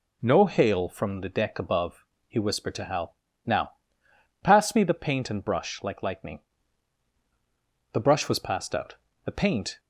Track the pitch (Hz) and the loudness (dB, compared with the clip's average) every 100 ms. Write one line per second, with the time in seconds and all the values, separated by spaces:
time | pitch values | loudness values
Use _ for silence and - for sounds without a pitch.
0 | _ _ 117 156 196 - 123 92 90 - | _ _ 2 4 4 4 4 4 -2 -4
1 | 104 98 95 - 104 - 92 92 85 - | -4 -4 -4 -2 -4 -4 -2 -2 -2 -8
2 | _ _ _ 120 104 95 101 - 95 90 | _ _ _ -4 -2 -4 -6 -10 -8 -6
3 | 82 _ _ _ - 101 76 _ _ _ | -8 _ _ _ -2 0 -2 _ _ _
4 | _ _ _ _ - 208 202 226 185 170 | _ _ _ _ 4 4 6 2 2 0
5 | - 135 120 104 98 87 - - 101 92 | -2 -4 -2 -4 -2 -4 -4 -8 -8 -4
6 | 101 92 82 80 _ _ _ _ _ _ | -6 -6 -12 -14 _ _ _ _ _ _
7 | _ _ _ _ _ _ _ _ _ 113 | _ _ _ _ _ _ _ _ _ 0
8 | 123 151 - - - 92 - - - - | 4 2 2 -2 -2 -6 -4 -6 -6 -18
9 | _ _ - - 202 127 95 - | _ _ -10 -2 0 0 -4 -12